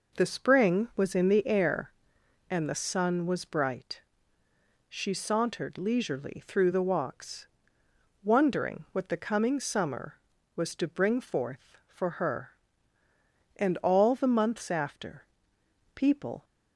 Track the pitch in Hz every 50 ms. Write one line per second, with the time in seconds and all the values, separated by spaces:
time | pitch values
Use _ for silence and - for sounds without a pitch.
0 | _ _ _ - 180 - - - _ 247 269 269 233 180 170 196 233 - - -
1 | 196 180 - 185 180 190 202 214 - - 214 202 175 151 - - 139 - _ _
2 | _ _ _ _ _ _ _ _ _ _ 185 175 156 143 151 - - - - 190
3 | 180 180 180 175 170 175 180 170 - _ - 156 139 131 127 - - _ - -
4 | _ _ _ _ _ _ _ _ _ _ _ _ _ _ _ _ _ _ - -
5 | - 202 190 - - - 214 214 233 240 - - 147 139 - - 180 214 233 247
6 | 220 - 139 131 143 - - - - - - 202 185 180 175 185 185 185 185 165
7 | 135 - - _ - - - - - _ _ _ _ _ _ _ _ _ _ _
8 | _ _ _ _ - 202 220 262 311 285 - 147 131 - - - 160 _ _ 196
9 | 185 - 170 165 - - 214 208 220 247 285 269 - - - 220 175 147 123 -
10 | - - - _ _ _ _ _ _ _ _ - 170 - - - 180 156 _ -
11 | 185 208 233 254 - - - 151 123 120 131 - _ _ - _ _ _ _ -
12 | 185 175 165 - 185 156 120 - 131 - _ _ _ _ _ _ _ _ _ _
13 | _ _ _ _ _ _ _ _ _ _ _ - 208 190 170 - - 180 185 190
14 | 208 233 262 - 277 254 240 220 214 226 226 - - - 180 160 143 139 - _
15 | - - - 143 _ _ _ _ _ _ _ _ _ _ _ _ _ _ _ -
16 | 269 285 285 - - 120 - - _ _ _ _ _ _ _